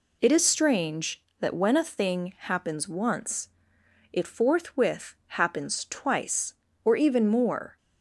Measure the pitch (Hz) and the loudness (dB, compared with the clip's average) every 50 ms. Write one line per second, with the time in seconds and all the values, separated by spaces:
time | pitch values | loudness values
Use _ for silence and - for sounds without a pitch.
0 | _ _ _ _ - 247 294 330 - - - - 311 302 254 185 165 156 156 160 | _ _ _ _ 4 4 4 4 4 2 2 2 2 2 4 2 0 -2 -4 -6
1 | 160 - - _ _ _ _ _ - - - 165 190 208 262 330 320 - - - | -6 -8 -10 _ _ _ _ _ -4 -4 -2 0 0 2 2 2 0 -2 -4 -2
2 | 202 185 180 180 175 180 - _ - - 185 175 - 165 156 156 - 196 160 180 | -2 -2 -2 -2 -4 -6 -10 _ -6 -4 -4 -4 -4 -6 -6 -6 -6 -6 -6 -4
3 | 220 247 185 - - - - - - _ _ _ _ _ _ _ _ _ _ _ | -2 -2 -2 -4 -6 -8 -8 -8 -8 _ _ _ _ _ _ _ _ _ _ _
4 | _ _ - 180 170 - - - 226 262 311 339 339 - _ 277 233 170 156 170 | _ _ -4 -4 -4 -4 -2 0 2 4 4 2 0 -4 _ 0 0 0 0 -4
5 | - - - _ _ _ - - 175 - - 151 143 143 - - - _ - - | -12 -18 -20 _ _ _ -2 0 0 0 0 -6 -6 -6 -6 -8 -8 _ -12 -6
6 | - 277 233 147 - - - - - - _ _ _ _ _ _ _ - 233 - | -2 -2 -2 -2 -2 -4 -6 -6 -6 -8 _ _ _ _ _ _ _ 2 4 4
7 | 302 302 254 247 220 208 214 240 247 208 151 - - - - _ _ _ _ _ | 4 4 4 4 4 4 4 2 2 0 -2 -4 -6 -12 -18 _ _ _ _ _